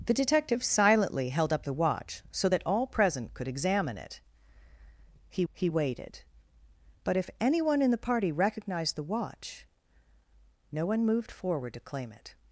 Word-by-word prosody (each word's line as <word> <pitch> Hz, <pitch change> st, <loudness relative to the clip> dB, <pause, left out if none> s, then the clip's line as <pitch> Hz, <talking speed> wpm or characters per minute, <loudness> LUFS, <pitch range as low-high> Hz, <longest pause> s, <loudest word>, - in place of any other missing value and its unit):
The 235 Hz, -, +2 dB
detective 275 Hz, -2 st, +2 dB
silently 205 Hz, -, +5 dB
held 155 Hz, +3 st, +1 dB
up 155 Hz, -, -1 dB
the 140 Hz, -, -4 dB
watch 115 Hz, -, -1 dB
so 190 Hz, -, +1 dB
that 185 Hz, -3 st, +2 dB
all 220 Hz, +8 st, +1 dB
present 180 Hz, -, +1 dB
could 125 Hz, -, -7 dB
examine 140 Hz, -, -1 dB
it. -, -, -13 dB, 1.1 s
He 185 Hz, -, -1 dB
he 185 Hz, -, -1 dB
waited. 150 Hz, -7 st, -3 dB, 0.8 s
But 185 Hz, -, 0 dB
if 185 Hz, -, -1 dB
anyone 295 Hz, +3 st, +3 dB
in 260 Hz, -2 st, +5 dB
the 240 Hz, -, +3 dB
party 235 Hz, -6 st, 0 dB
recognized 185 Hz, -2 st, -1 dB
the 150 Hz, -, -6 dB
watch 210 Hz, +7 st, -6 dB, 1.0 s
no 155 Hz, +3 st, -2 dB
one 225 Hz, +2 st, +1 dB
moved 225 Hz, +1 st, 0 dB
forward 150 Hz, -10 st, -4 dB
to -, -, -12 dB
claim 125 Hz, -2 st, -9 dB
it. 105 Hz, -, -18 dB
185 Hz, 160 wpm, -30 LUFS, 145-225 Hz, 1.1 s, silently